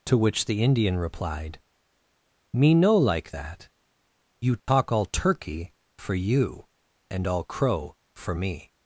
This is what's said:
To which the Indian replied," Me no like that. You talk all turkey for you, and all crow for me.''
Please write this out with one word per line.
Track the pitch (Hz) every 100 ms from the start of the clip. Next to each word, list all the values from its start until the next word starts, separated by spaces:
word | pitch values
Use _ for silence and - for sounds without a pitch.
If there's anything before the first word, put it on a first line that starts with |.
To | - 123
which | 110 -
the | - 107
Indian | 120 127 104 92
replied," | 85 - 85 76 80 - _ _ _ _ _ _ _ _ _
Me | 120 147
no | 165 190 220
like | 123 82 -
that. | - 78 82 - _ _ _ _ _ _ _
You | 123
talk | 120 - 135 -
all | 113
turkey | 98 - 185 170 - 80 85 _ _ -
for | -
you, | 95 95 135 98 87 - _ _ _ _
and | 95 92
all | 90
crow | - - 135 87 73 _ _
for | - -
me.'' | 85 95 82 - _